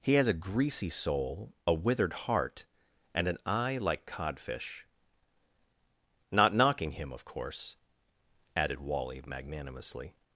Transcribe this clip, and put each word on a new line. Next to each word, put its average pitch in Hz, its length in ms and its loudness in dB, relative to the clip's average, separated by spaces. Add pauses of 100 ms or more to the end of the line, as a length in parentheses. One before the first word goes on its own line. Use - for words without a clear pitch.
He 131 120 4
has 139 140 6
a 104 60 4
greasy 95 560 0
soul, 73 640 -2 (140)
a 85 60 6
withered 92 400 2
heart, - 520 -2 (480)
and 87 140 2
an 87 180 0
eye 120 320 0
like 87 280 0
codfish. - 800 -6 (1500)
Not 104 240 6
knocking 117 360 4
him, 67 220 -8
of 62 120 -12
course!" - 520 -8 (800)
added 71 240 0
Wally 67 460 -4
magnanimously. 67 880 -10 (220)